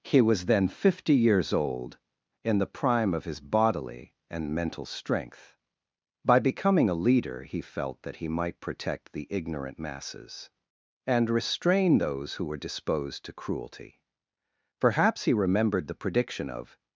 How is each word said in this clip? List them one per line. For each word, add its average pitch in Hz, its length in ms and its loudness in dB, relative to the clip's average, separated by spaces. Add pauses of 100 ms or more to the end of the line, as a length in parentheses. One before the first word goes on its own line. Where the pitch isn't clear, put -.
He 135 180 4
was 107 240 2
then 98 220 4
fifty - 480 2
years 110 380 4
old, 64 440 -2 (460)
in 110 140 0
the 95 140 0
prime 117 420 0
of 80 120 -4
his 80 140 -6
bodily 73 720 -2 (160)
and 78 260 -4
mental 80 300 -4
strength. - 720 -8 (720)
By 123 140 6
becoming 135 500 4
a 87 60 2
leader 85 480 2
he 80 180 -8
felt 67 400 -8
that 71 160 -10
he 82 100 -8
might 85 340 -4
protect - 520 -8
the 76 160 -8
ignorant 78 500 -6
masses, 69 720 -12 (560)
and 120 240 2
restrain 170 680 2
those 73 380 -2
who 90 100 -4
were 76 120 -6
disposed 76 680 -6
to - 80 -12
cruelty. 60 680 -10 (800)
Perhaps 156 460 2
he 139 80 4
remembered 98 540 2
the 82 80 -6
prediction 92 540 -2
of 62 280 -10 (180)